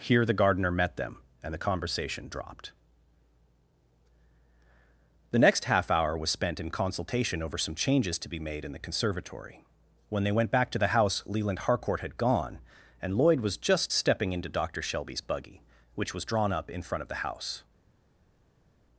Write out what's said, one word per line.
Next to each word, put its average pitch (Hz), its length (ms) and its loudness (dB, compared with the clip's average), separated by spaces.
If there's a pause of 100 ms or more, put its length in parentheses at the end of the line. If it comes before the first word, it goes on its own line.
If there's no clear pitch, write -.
Here 120 240 4
the 107 160 2
gardener 98 300 4
met 90 260 0
them, 57 220 -6 (240)
and 80 100 -6
the 85 160 -4
conversation 82 580 -4
dropped. - 440 -12 (2500)
The 117 80 2
next 160 280 6
half 98 260 2
hour 82 260 2
was 80 140 -2
spent 87 280 -2
in 85 120 -6
consultation 95 720 -2
over 80 160 -4
some 82 160 -4
changes 117 420 2
to - 120 -10
be 80 100 -6
made 76 260 -6
in 73 60 -8
the - 140 -10
conservatory. - 800 -6 (460)
When 101 140 2
they 101 80 4
went 113 180 4
back 127 220 2
to 113 80 -2
the 101 80 4
house 107 400 4
Leland 104 320 -2
Harcourt 104 400 0
had - 180 -8
gone, 82 400 0 (420)
and 92 160 -2
Lloyd 147 260 6
was 104 160 -2
just - 360 0
stepping 110 400 0
into 90 160 -4
Doctor 80 340 -4
Shelby's 73 400 -6
buggy, - 420 -6 (320)
which - 200 -4
was 90 80 -6
drawn 107 300 0
up 78 180 -4
in 90 100 -6
front 82 220 -6
of - 60 -12
the - 160 -8
house. - 400 -8 (1300)